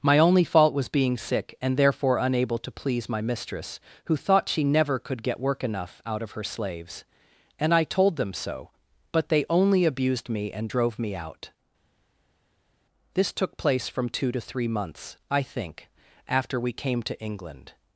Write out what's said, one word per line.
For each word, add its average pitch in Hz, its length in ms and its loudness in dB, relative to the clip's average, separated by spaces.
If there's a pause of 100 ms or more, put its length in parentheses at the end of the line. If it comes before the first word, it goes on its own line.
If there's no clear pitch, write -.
My 143 140 6
only 175 260 6
fault 156 300 6
was 135 160 -2
being 131 260 2
sick, - 460 -4
and 131 160 0
therefore 139 400 4
unable 123 400 0
to - 140 -8
please 120 360 -4
my 110 140 -4
mistress, 110 580 -6 (260)
who 160 120 0
thought 190 320 2
she 156 140 -2
never 143 340 2
could 120 240 -6
get 117 180 -2
work 135 240 -2
enough 101 420 -6
out 110 180 -4
of 104 80 -10
her 107 120 -8
slaves; 87 640 -8 (540)
and 156 140 2
I 165 100 4
told 190 320 2
them 107 180 -2
so: 69 380 -8 (400)
but 156 180 0
they 151 180 2
only 185 380 4
abused 131 420 0
me 104 240 -2
and 110 200 -6
drove 120 280 0
me 107 160 -4
out. 82 360 -10 (1600)
This 190 200 0
took - 240 -4
place 131 320 0
from 123 180 -2
two 127 240 -2
to 123 80 -4
three 120 300 -4
months, 101 480 -6 (120)
I 139 120 0
think, - 480 -10 (400)
after 131 280 -2
we 120 140 -2
came 120 320 -4
to - 180 -8
England. 92 520 -10 (220)